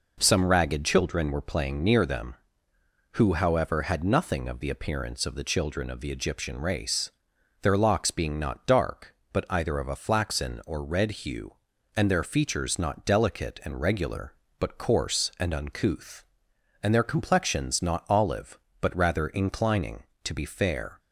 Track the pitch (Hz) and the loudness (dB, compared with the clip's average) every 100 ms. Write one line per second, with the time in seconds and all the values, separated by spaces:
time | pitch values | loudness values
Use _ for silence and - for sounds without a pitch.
0 | _ - - 101 92 90 78 76 76 95 | _ 0 4 4 6 4 4 0 2 2
1 | 87 85 73 71 - 82 69 71 87 120 | 2 0 -2 -2 -2 -2 -2 0 4 4
2 | 76 62 58 - _ _ _ _ _ _ | 4 -2 -6 -14 _ _ _ _ _ _
3 | _ - 107 82 90 82 80 78 76 82 | _ 2 4 4 2 2 0 -2 0 -2
4 | 90 127 - 73 62 62 71 65 - 71 | 2 0 0 -4 -4 -6 -6 -4 -4 -4
5 | 60 60 - 65 69 - 76 73 64 64 | -6 -6 -6 -6 -4 -2 -2 -4 -8 -8
6 | 71 67 82 - - 62 80 78 - - | -8 -6 -6 -6 -8 -6 -4 -4 -4 -4
7 | - _ _ _ _ _ 101 98 110 90 | -6 _ _ _ _ _ 2 4 4 2
8 | - - 78 73 73 58 - 127 80 - | 0 -2 -4 -2 -4 -4 2 2 2 -8
9 | - _ _ 101 - 92 80 71 65 69 | -20 _ _ -4 0 -2 0 -4 -4 -6
10 | - 110 104 - 64 58 - 78 71 90 | 0 0 0 -4 -4 -8 -8 -8 -2 0
11 | 107 - 71 58 50 _ _ _ _ - | 0 -2 -8 -8 -10 _ _ _ _ 0
12 | 104 90 - 147 151 78 64 - 80 - | 2 2 2 0 0 -2 -4 -2 -4 -4
13 | - 101 110 - - - 76 64 80 107 | 2 4 4 -2 -10 -8 -10 -2 0 0
14 | 73 53 - _ _ _ - - - 104 | -2 -6 -10 _ _ _ -4 -2 2 2
15 | 60 - - - 87 76 71 - 107 71 | 2 -2 -4 -4 -4 -2 -6 0 0 0
16 | - - _ _ _ _ _ _ 104 113 | -8 -20 _ _ _ _ _ _ 2 2
17 | - 127 - - - 78 64 - 87 82 | 2 -2 2 2 2 -4 -2 -2 0 -2
18 | - 104 101 55 - - _ _ 92 90 | 2 2 4 -2 -8 -20 _ _ -2 2
19 | 87 80 78 98 95 - 113 107 60 55 | 2 2 -2 0 -2 0 0 2 -2 -10
20 | - _ - 76 73 - 95 69 50 - | -18 _ -8 -6 -6 0 0 0 -8 -14
21 | _ | _